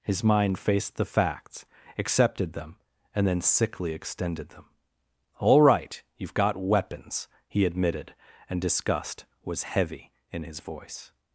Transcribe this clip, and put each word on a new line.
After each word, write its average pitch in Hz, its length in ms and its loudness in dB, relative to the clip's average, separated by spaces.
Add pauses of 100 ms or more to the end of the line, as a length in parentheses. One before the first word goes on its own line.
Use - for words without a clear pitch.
His 98 220 -2
mind 104 340 4
faced - 380 -2
the 104 100 -2
facts, - 600 -4 (320)
accepted 101 560 0
them, 76 240 -10 (360)
and 101 140 2
then 90 140 2
sickly 90 520 0
extended 78 560 -6
them. - 200 -20 (680)
"All 123 240 6
right, 117 400 4 (140)
you've 95 180 -10
got 104 240 0
weapons," 95 720 -2 (200)
he 98 180 2
admitted, 85 480 -2 (340)
and 90 140 -4
disgust - 640 -4 (180)
was 85 200 -6
heavy 80 500 -4 (180)
in 85 140 -8
his 78 160 -12
voice. - 520 -14 (220)